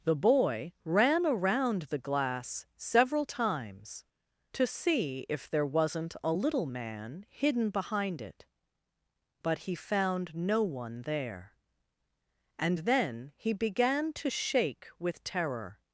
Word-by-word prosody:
The 160 Hz, -1 st, +3 dB
boy 175 Hz, -, +3 dB
ran 245 Hz, -, +5 dB
around 230 Hz, -, +2 dB
the 150 Hz, 0 st, -4 dB
glass 130 Hz, -2 st, -2 dB
several 255 Hz, +5 st, +4 dB
times, 120 Hz, -, -4 dB, 0.5 s
to 260 Hz, -, +3 dB
see 225 Hz, -, 0 dB
if 150 Hz, -3 st, -4 dB
there 150 Hz, -2 st, +2 dB
wasn't 160 Hz, +3 st, 0 dB
a 160 Hz, -, +2 dB
little 250 Hz, -, +1 dB
man 125 Hz, -, -8 dB
hidden 240 Hz, -7 st, +1 dB
behind 195 Hz, -, -2 dB
it, 105 Hz, -, -13 dB, 1.0 s
but 165 Hz, -1 st, 0 dB
he 185 Hz, -, -4 dB
found 185 Hz, -3 st, -1 dB
no 205 Hz, +6 st, +2 dB
one 120 Hz, -, -5 dB
there; 120 Hz, -10 st, -5 dB, 1.0 s
and 170 Hz, +2 st, +1 dB
then 160 Hz, -, +1 dB
he 225 Hz, 0 st, -1 dB
began 245 Hz, +9 st, +1 dB
to 290 Hz, -, -3 dB
shake 255 Hz, -1 st, 0 dB
with 175 Hz, 0 st, -4 dB
terror. 120 Hz, -, -4 dB
175 Hz, 125 wpm, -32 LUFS, 140-225 Hz, 1.0 s, ran